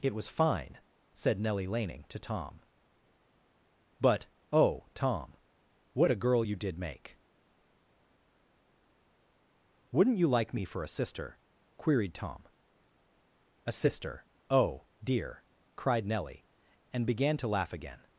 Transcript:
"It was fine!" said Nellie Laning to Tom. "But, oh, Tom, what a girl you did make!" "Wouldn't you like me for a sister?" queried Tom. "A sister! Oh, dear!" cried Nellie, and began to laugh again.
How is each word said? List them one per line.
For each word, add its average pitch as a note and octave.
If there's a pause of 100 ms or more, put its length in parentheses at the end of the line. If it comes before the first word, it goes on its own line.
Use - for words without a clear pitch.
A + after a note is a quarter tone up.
"It B2
was A2
fine!" A#2 (340)
said A2
Nellie G#2
Laning F#2+
to -
Tom. F#2 (1300)
"But, A#2+ (220)
oh, B2+
Tom, G#2 (560)
what D3
a G#2+
girl B2
you G#2
did F2
make!" D#2+ (2750)
"Wouldn't G#3+
you F3
like A#2+
me G#2
for F2+
a -
sister?" - (380)
queried A2+
Tom. - (1160)
"A A#2
sister! - (240)
Oh, G2 (160)
dear!" G2+ (300)
cried A#2
Nellie, E2+ (480)
and A#2+
began C3
to C3
laugh G2
again. D2 (120)